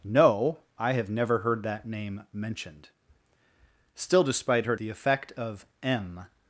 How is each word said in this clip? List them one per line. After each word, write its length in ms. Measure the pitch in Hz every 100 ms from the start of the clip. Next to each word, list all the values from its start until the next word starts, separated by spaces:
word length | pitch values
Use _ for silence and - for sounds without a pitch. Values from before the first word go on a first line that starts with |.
no, 560 | 98 120 156 104 135 156 _ -
I 160 | 117
have 160 | 131 101
never 300 | 110 120 117
heard 240 | 110 113
that 220 | 107 104
name 380 | 113 110 104 98 104
mentioned." 560 | 104 107 110 - 76 - _ _ _ _ _ _ _ _ _ _
Still 280 | - - 185
despite 420 | 143 - - 120
her 100 | 113 110
the 120 | 110
effect 440 | 107 135 135 -
of 340 | - 113 101 - _
M. 440 | 131 123 92 87 90 _